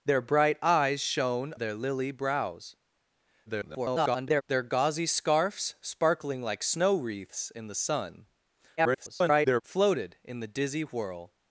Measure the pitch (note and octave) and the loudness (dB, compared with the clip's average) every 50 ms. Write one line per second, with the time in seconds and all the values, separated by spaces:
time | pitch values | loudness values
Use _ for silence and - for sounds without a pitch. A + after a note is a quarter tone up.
0 | _ - C#3+ C3 A#2 - D3 D3 D3+ D#3 - - - E3 F3 D#3+ C#3+ C3+ C#3+ C#3 | _ 2 2 2 2 4 4 6 6 4 4 2 2 4 4 4 4 2 0 -2
1 | - - - D#3 C3 B2+ B2 B2 C3 D3+ D#3 B2 A#2+ A2 G#2+ G#2+ A#2+ C3+ C#3 C3 | -4 -2 0 0 0 0 0 -2 -4 -6 -6 -6 -4 -4 -4 -4 -2 -2 -2 -2
2 | C3 C3+ C#3 B2+ C#3 C3+ C#3+ C#3+ A#2 F#2+ E2+ F2+ - - - _ _ _ _ _ | -2 -4 -4 -4 -2 -2 0 0 -2 -2 -6 -8 -14 -18 -18 _ _ _ _ _
3 | _ _ _ _ _ _ _ _ _ G#2+ A2 G#2 G2+ - - B2+ B2 B2+ B2+ - | _ _ _ _ _ _ _ _ _ -6 -6 -6 -6 -6 -6 -6 -4 -2 0 0
4 | D#3 C3 B2 B2+ C3 C3 D3+ C#3+ - - C#3 C3 B2 A#2+ C3+ B2+ C#3 D#3 D3+ D#3 | 2 0 0 -2 -2 -4 -4 -4 -2 -2 -2 -2 -2 -2 -2 0 0 0 0 -2
5 | E3+ D3+ - - _ E3 D3+ D#3 E3+ G3+ - - - - - _ - - - _ | -2 -2 -2 -2 _ 2 2 2 2 0 -4 -6 -8 -8 -8 _ -12 -12 -4 _
6 | E3 D#3+ E3+ - - C#3+ C3+ B2+ B2 A2+ G#2 - - - - D#3+ F3 G3 G3+ E3+ | 2 2 2 0 -4 -6 -6 -4 -4 -4 -4 -2 -2 -4 0 2 2 2 2 2
7 | B2+ A#2 G#2 G2+ F#2+ _ - - - - - A#2 A2 G#2+ G2+ - - - D3+ C3+ | -2 -4 -6 -6 -10 _ -10 -10 -10 -10 -10 -12 -12 -8 -6 -6 -2 -2 -2 -2
8 | G2+ F2 E2 - - _ _ _ _ _ _ _ _ _ _ - E3 D#3+ - - | -4 -6 -10 -16 -20 _ _ _ _ _ _ _ _ _ _ 2 2 2 2 -2
9 | - - - - F3+ - D3 D3+ D3+ C3 B2+ A#2 _ - - F3+ G3+ G#3 F3+ C3 | -4 -16 -2 0 4 4 6 4 6 4 4 2 _ -2 0 2 4 4 4 2
10 | G2 F2 - _ _ - B2 A#2+ A2+ G#2+ G#2 C3+ C#3+ C3+ C3+ D#3 D#3 C#3+ - A#2+ | -2 -8 -12 _ _ -10 -8 -8 -8 -6 _ -2 -2 -2 -2 -4 -6 -4 -4 -4
11 | G#2+ F#2+ F2+ F2 F2 F2+ _ _ _ _ | -4 -4 -8 -10 -14 -16 _ _ _ _